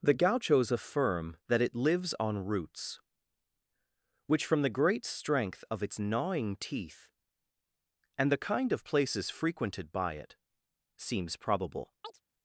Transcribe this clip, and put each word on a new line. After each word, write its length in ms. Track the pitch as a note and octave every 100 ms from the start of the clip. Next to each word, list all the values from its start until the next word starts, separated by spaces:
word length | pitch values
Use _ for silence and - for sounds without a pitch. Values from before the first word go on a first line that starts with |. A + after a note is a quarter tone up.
The 120 | -
Gauchos 560 | C3+ F3 A#3+ - C#3 A#2+
affirm 680 | A#2+ - D3 B2 F2+ E2 E2 -
that 140 | A#2
it 140 | A#2+
lives 400 | A#2+ C#3 F3+ F3+ -
on 240 | A2 G#2
roots; 560 | F#2+ G2+ D#2 - - - _ _ _ _ _ _ _ _ _ _ _ _
which, 220 | - D3+ -
from 160 | D3+
the 120 | C#3
great 300 | G#2 D#3+ A#3
strength 580 | - - - C#3+ G2+ - -
of 140 | G#2+
its 160 | G2+ -
gnawing 560 | G#2 A2+ E3+ F3 G#2+
teeth, 560 | G2 - C3 E2 - - _ _ _ _ _ _ _ _ _ _ -
and 140 | C#3
the 160 | C#3 -
kind 260 | A3 B3+
of 140 | D3 -
places 440 | D3 C#3 G#2 -
frequented 600 | - E3 E3+ A2 - D#2+
by 220 | F#2+ F2+
it, 240 | D2+ - - _ _ _ _ _ _
seems 400 | - G2 E2+ -
probable. 560 | - G2 F2 - - _ A4+ _ _ _